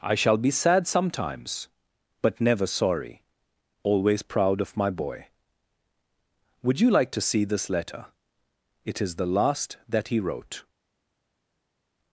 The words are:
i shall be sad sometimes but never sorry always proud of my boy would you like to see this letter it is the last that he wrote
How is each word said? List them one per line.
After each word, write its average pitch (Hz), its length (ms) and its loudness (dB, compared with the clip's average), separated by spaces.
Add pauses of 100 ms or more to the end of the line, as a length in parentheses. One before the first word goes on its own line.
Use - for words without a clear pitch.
i 104 120 0
shall 110 220 4
be 120 120 0
sad 175 380 2
sometimes - 800 -4 (560)
but 113 180 0
never 113 240 2
sorry 80 560 -2 (640)
always 101 400 2
proud 98 360 0
of - 180 -4
my 101 120 2
boy 76 380 -6 (1400)
would 131 180 2
you 247 80 6
like 147 220 2
to 107 100 -2
see 104 240 0
this 101 240 -4
letter 92 380 -4 (760)
it - 160 -6
is 90 160 -2
the 90 120 -2
last 107 500 0 (100)
that 107 200 -2
he 117 120 0
wrote 76 440 -6 (1500)